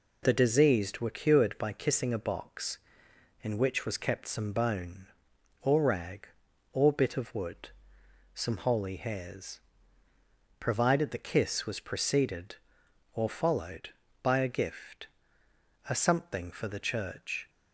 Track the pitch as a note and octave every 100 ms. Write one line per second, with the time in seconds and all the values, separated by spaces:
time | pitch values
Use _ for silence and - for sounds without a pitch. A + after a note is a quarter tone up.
0 | _ _ - A#2+ B2 A#2+ D3+ A#2 G2 -
1 | A#2 - D3+ D3+ G#2+ - G#2+ - - -
2 | B2+ A2+ G#2+ F#2 - - - - _ _
3 | _ _ _ _ A2 G#2 C3 - - -
4 | - A2+ - - G#2 G#2 A#2 G2+ F2 F#2+
5 | F#2+ _ _ _ _ _ C3+ D3+ C#3+ F#2
6 | E2+ F#2+ - _ _ _ _ C3 D3 D3
7 | C3 - A#2 A2 F2 - - - - -
8 | - - _ - - A2 B2+ A#2 F#2+ F#2+
9 | A#2 G2+ F2 F#2+ - - _ _ _ _
10 | _ _ _ _ _ _ - A2 A#2+ C#3+
11 | C#3+ A#2 - D3+ G#2+ - - G2+ - G2+
12 | - C#3+ C3 F2 F#2 - _ _ _ _
13 | _ - A2 - E3 C3+ E2+ E2 - _
14 | _ _ B2+ C3 C3 - F2+ - - -
15 | - _ _ _ _ _ _ _ - B2+
16 | - E3+ - F#2+ F2 - G#2+ G2+ - A#2
17 | F#2 - - - - _ _